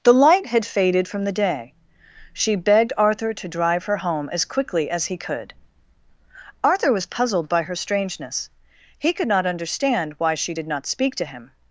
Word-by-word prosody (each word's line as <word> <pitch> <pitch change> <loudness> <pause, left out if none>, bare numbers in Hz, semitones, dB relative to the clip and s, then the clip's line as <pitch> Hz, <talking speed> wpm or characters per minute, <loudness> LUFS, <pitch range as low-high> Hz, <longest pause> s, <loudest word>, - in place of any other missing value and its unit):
The 240 - +9
light 315 +9 +7
had 235 -3 +1
faded 185 -3 +2
from 200 +1 -4
the 200 - -1
day. 180 - -2 0.6
She 215 -1 +1
begged 210 +5 +4
Arthur 215 +1 +2
to 185 - -9
drive 170 +1 0
her 205 0 0
home 160 -6 -3
as 175 -1 +1
quickly 180 - -2
as 175 0 -1
he 185 - -4
could. - - -7 1.1
Arthur 365 -7 +4
was 195 -6 0
puzzled 205 -10 -1
by 170 +1 +2
her 180 +2 -6
strangeness. 195 +1 -3 0.5
He 325 +4 +1
could 360 - -2
not 195 -4 +2
understand 175 - -1
why 160 -1 +1
she 170 +2 -2
did 160 -1 -6
not 145 -3 -4
speak 265 0 -1
to 175 - -2
him. 125 -4 -15
185 Hz, 185 wpm, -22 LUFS, 170-225 Hz, 1.1 s, The